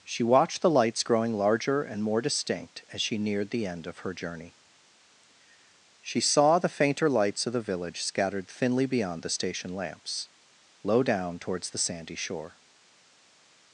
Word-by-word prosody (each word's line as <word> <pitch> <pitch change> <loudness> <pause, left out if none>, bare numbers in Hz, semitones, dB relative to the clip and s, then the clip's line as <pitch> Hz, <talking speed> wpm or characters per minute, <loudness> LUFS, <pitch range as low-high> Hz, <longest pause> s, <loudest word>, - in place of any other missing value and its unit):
She - - -3
watched 130 +8 +5
the 190 - +6
lights 115 -8 +4
growing 115 -1 +2
larger 110 +7 +2
and 105 -5 -6
more 110 +1 +1
distinct 145 - -2
as - - -4
she - - 0
neared 105 -1 -2
the 115 -4 -2
end 85 -3 -9
of - - -11
her - - -7
journey. 85 -1 -11 1.4
She - - -3
saw 150 +3 +6
the 180 0 0
fainter 145 +1 +2
lights 100 -7 +2
of 120 - -4
the 125 - 0
village 90 -6 -5
scattered 95 -2 -1
thinly 130 +1 0
beyond 95 -11 -2
the - - -8
station 90 0 -3
lamps, 95 - -6 0.5
low 110 +6 +3
down 90 -9 -1
towards 90 +1 -5
the - - -11
sandy 85 -2 -2
shore. - - -7
110 Hz, 160 wpm, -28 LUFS, 95-130 Hz, 1.4 s, the